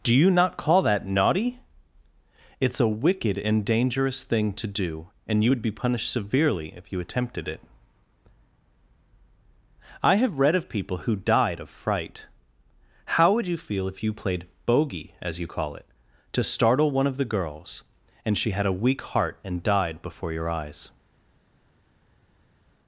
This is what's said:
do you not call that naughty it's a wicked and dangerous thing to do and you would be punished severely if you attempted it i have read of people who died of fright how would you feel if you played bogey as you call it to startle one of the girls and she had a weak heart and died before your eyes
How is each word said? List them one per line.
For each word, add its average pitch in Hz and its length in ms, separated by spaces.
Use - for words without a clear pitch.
do 113 120
you 165 160
not 180 260
call 170 240
that 107 240
naughty 123 540
it's 123 200
a 120 80
wicked 110 500
and 107 260
dangerous 123 600
thing 107 300
to - 120
do 87 440
and 107 160
you 117 80
would 127 120
be 110 120
punished 123 360
severely 107 680
if - 160
you 92 80
attempted 87 480
it 80 100
i 156 140
have 208 240
read 143 160
of 170 140
people 92 300
who 107 180
died 107 420
of 80 100
fright - 580
how 175 160
would 220 160
you 175 80
feel 95 320
if 92 120
you 107 120
played 90 340
bogey 117 560
as 87 200
you 82 80
call 76 260
it - 100
to 123 100
startle 131 480
one 135 160
of 131 100
the 139 80
girls 87 560
and 107 140
she - 140
had 98 160
a 92 120
weak 127 220
heart 87 420
and 90 200
died 92 400
before 85 280
your 80 160
eyes 78 440